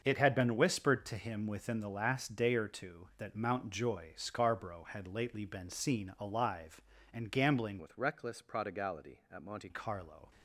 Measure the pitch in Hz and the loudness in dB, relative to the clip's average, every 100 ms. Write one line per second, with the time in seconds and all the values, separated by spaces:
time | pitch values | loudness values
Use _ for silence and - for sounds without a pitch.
0 | 135 139 139 123 120 113 175 - 143 123 | 2 6 6 6 4 6 4 4 4 4
1 | - 107 113 107 107 101 - 113 104 101 | 0 -8 -6 -4 -2 -2 -2 -2 -2 0
2 | 113 131 - 107 120 120 104 - 92 85 | 0 0 -4 2 4 4 0 -6 -12 -14
3 | - - 104 104 117 127 113 95 120 95 | -18 -10 -8 -2 2 0 0 -2 0 -2
4 | 82 - - - 117 117 92 85 82 104 | -8 -10 -6 2 4 4 -4 -12 -10 -10
5 | 90 101 120 107 101 98 90 - - 117 | -6 -4 -4 -4 -8 -8 -8 -4 0 0
6 | 95 - 104 110 120 90 80 - _ - | -2 -6 -2 2 2 0 -10 -18 _ -20
7 | - 117 110 135 139 135 107 98 80 - | -14 -8 -2 4 4 4 0 -6 -10 -2
8 | 135 - 117 110 - 113 104 92 98 80 | -2 -2 -8 -8 -4 -2 -2 -2 -2 -4
9 | 67 - _ 92 87 104 95 - - 101 | -10 -20 _ -14 -10 -10 -8 -6 -4 -4
10 | 82 78 - - | -6 -16 -20 -20